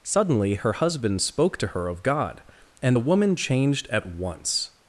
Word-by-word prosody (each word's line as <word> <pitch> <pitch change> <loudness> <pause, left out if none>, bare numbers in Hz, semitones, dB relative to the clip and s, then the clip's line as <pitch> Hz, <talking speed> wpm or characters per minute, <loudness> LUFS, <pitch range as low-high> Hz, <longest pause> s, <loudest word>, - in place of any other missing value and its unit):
Suddenly 120 - +2
her 110 +1 -1
husband 125 - -1
spoke 160 - +1
to 110 - -2
her 90 -2 -5
of 90 0 -8
God, - - -1 0.4
and 125 -1 +4
the 120 - +5
woman 185 - +3
changed 135 -3 +1
at 110 -2 -1
once. 90 -1 -3
120 Hz, 170 wpm, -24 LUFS, 100-155 Hz, 0.4 s, the